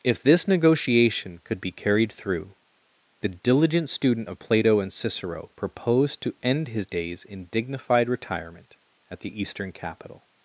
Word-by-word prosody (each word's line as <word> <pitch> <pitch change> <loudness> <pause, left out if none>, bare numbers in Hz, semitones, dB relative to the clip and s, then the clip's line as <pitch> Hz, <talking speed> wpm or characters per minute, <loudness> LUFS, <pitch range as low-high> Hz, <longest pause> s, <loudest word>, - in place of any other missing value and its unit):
If 120 -2 +1
this 160 +7 +6
negotiation 130 - +4
could 95 - -6
be 90 - -5
carried 105 +4 +1
through, 95 0 -6 0.6
the - - -2
diligent 145 - +2
student 120 -7 0
of 90 +2 -12
Plato 110 -1 +4
and 95 -1 -4
Cicero - - -5
proposed 130 +5 0
to - - -4
end 130 +4 0
his 110 -3 -4
days 85 -1 -6
in 95 -3 -13
dignified 120 +3 0
retirement 85 -8 -7 0.3
at - - -14
the 105 - -8
Eastern 100 -1 -6
capital. - - -13
115 Hz, 150 wpm, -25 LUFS, 95-130 Hz, 0.6 s, this